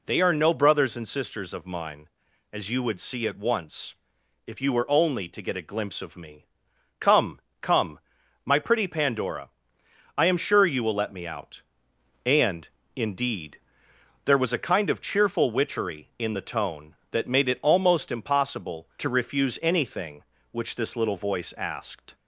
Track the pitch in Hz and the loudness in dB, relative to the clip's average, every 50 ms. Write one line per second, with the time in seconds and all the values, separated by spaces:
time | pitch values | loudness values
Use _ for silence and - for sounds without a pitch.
0 | _ - 117 151 180 180 165 151 151 160 165 127 143 147 151 147 139 120 - 120 | _ -2 0 2 2 2 4 4 4 2 4 6 6 6 6 6 4 0 0 -6
1 | 113 - - 139 123 - - 107 95 87 101 90 80 92 90 87 82 78 76 73 | -8 -4 -4 -4 -6 -4 -6 -8 -8 -6 -8 -10 -8 -6 -6 -6 -6 -6 -10 -12
2 | 76 _ _ _ _ _ _ _ _ _ - 104 98 95 120 131 123 120 104 90 | -18 _ _ _ _ _ _ _ _ _ -10 -8 -6 -4 -2 -2 0 -2 -2 -2
3 | - - - 123 117 107 95 95 104 117 120 95 80 76 - - - - - _ | -4 -6 -4 -2 -4 -4 -4 -2 -2 0 0 0 -2 -8 -12 -12 -12 -14 -14 _
4 | _ _ _ _ _ _ _ _ _ - 107 - 131 139 123 120 120 - 143 151 | _ _ _ _ _ _ _ _ _ -14 -10 -4 -2 0 2 2 2 4 4 4
5 | 170 160 135 110 92 82 - 110 92 107 95 92 80 - 101 110 107 101 - - | 4 2 0 -4 -6 -6 -10 -8 -6 -4 -4 -4 -6 -6 -4 -4 -4 -4 -6 -10
6 | 95 82 - 92 82 78 76 76 _ _ _ _ _ _ _ _ _ _ _ _ | -10 -10 -12 -16 -16 -16 -18 -20 _ _ _ _ _ _ _ _ _ _ _ _
7 | - 202 214 185 117 87 73 - _ _ _ _ - - 175 147 110 82 73 - | 4 6 6 6 4 2 -8 -12 _ _ _ _ -2 2 2 2 2 0 -6 -16
8 | _ _ _ _ _ _ _ _ _ 123 139 151 - - 233 226 208 - - 160 | _ _ _ _ _ _ _ _ _ 0 0 0 2 0 0 0 0 -4 -2 -2
9 | 147 139 117 107 98 92 80 71 71 - _ _ _ _ _ _ _ _ _ _ | -2 0 0 -2 -4 -4 -4 -6 -10 -14 _ _ _ _ _ _ _ _ _ _
10 | _ _ _ - 156 185 185 170 - - 208 208 196 175 139 127 113 110 101 104 | _ _ _ 2 2 2 2 0 0 4 4 6 6 4 2 0 0 0 0 0
11 | 104 - 104 92 85 85 80 73 - _ - - _ _ _ _ _ _ _ _ | -2 -2 -4 -8 -8 -8 -8 -8 -10 _ -20 -20 _ _ _ _ _ _ _ _
12 | _ _ _ _ _ 123 143 151 127 104 87 82 80 - _ _ _ _ _ 131 | _ _ _ _ _ 2 2 4 2 2 0 -4 -10 -16 _ _ _ _ _ -4
13 | 117 107 95 92 123 123 113 90 78 73 - _ _ _ _ _ _ _ _ _ | -4 -4 -2 -2 -4 -4 -4 -6 -8 -12 -16 _ _ _ _ _ _ _ _ _
14 | _ _ _ _ _ 139 139 135 127 113 120 117 - - 175 202 208 165 127 - | _ _ _ _ _ 4 4 4 4 0 0 -4 2 2 2 2 4 0 -2 -2
15 | - - - 196 208 190 - 185 147 123 107 123 147 - - 120 101 90 78 78 | -4 -2 2 2 2 2 4 2 2 2 2 0 -2 0 -2 -4 -4 -4 -6 -10
16 | 78 _ _ _ 117 110 107 98 - - - 117 104 92 80 73 76 78 - _ | -14 _ _ _ -4 -2 -2 -4 -6 -4 -2 -2 -2 -2 -4 -8 -14 -18 -20 _
17 | _ _ - 117 113 123 127 139 139 123 123 - - 147 165 185 190 180 180 156 | _ _ -4 -4 -2 2 2 2 2 2 -2 0 4 4 4 4 4 2 2 2
18 | - - 123 117 - - 143 143 139 - - 113 90 92 82 80 - _ _ - | 0 -6 -6 -8 -2 0 2 2 2 0 -4 -6 -6 -8 -8 -8 -12 _ _ -6
19 | - 139 120 127 117 - - 139 139 131 - - 165 165 185 175 139 - - 104 | -4 0 0 0 0 0 0 0 0 0 0 -2 0 0 0 0 -2 -2 -6 -8
20 | 87 78 73 73 _ _ _ _ _ _ - 117 110 - - - 113 - - 117 | -8 -8 -12 -18 _ _ _ _ _ _ -6 -4 -4 -4 -4 -4 -4 -4 0 0
21 | 113 110 101 - 104 101 98 92 87 - - - 98 85 78 71 - - - _ | 0 0 0 -2 -2 -2 -2 -2 -4 -8 -8 -6 -6 -6 -6 -8 -10 -12 -16 _
22 | _ - - _ _ | _ -20 -20 _ _